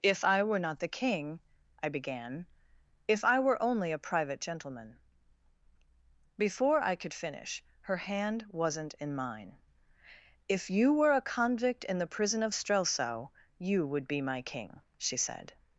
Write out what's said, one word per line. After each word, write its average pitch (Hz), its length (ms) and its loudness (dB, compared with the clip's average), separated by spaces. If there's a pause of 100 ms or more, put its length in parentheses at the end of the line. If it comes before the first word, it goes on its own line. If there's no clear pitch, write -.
"If 196 200 4
I 196 180 4
were 214 160 2
not 165 220 -2
the 170 80 -2
King," 165 540 -4 (420)
I 156 60 -2
began, 135 580 -6 (600)
"if 214 160 2
I 240 160 4
were 262 220 2
only 220 300 0
a 151 80 -2
private 147 420 -2
gentleman" 127 560 -10 (1400)
Before 262 420 4
I 185 140 2
could 170 180 -8
finish, - 500 -8 (180)
her 190 160 -2
hand 208 520 -4
wasn't 160 460 -2
in 147 200 -6
mine. 110 420 -6 (920)
"If 190 220 -2
you 226 240 6
were 302 180 6
a 262 80 4
convict 240 600 0
in 185 160 -2
the 175 80 0
prison 214 340 0
of 220 140 0
Strelsau, 135 760 0 (300)
you 185 280 2
would 139 220 -2
be 143 140 -2
my 131 200 -2
King," - 380 -10 (180)
she - 200 -4
said. - 340 -6 (260)